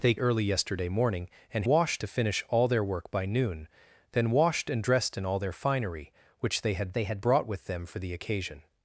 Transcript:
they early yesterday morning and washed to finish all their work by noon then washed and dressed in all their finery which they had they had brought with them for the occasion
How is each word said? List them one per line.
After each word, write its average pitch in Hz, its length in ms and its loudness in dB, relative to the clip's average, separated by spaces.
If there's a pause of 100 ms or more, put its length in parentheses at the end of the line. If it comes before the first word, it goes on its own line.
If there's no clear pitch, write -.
they 120 180 4
early 120 260 2
yesterday 92 420 0
morning 95 420 0 (240)
and 110 120 0
washed 151 400 2
to 104 60 -4
finish 110 420 0
all 120 180 4
their 117 160 2
work 95 260 -4
by 95 160 -2
noon 98 440 -2 (420)
then 113 180 2
washed 156 400 2
and 117 140 -2
dressed 127 320 2
in 95 80 -4
all 95 160 0
their 95 140 -2
finery 104 580 -4 (300)
which - 200 -2
they 107 120 0
had 92 200 -2
they 117 120 0
had 101 160 -4
brought 127 260 4
with 107 200 -6
them 87 200 -4
for 95 140 -8
the 90 140 -4
occasion 90 480 -4 (220)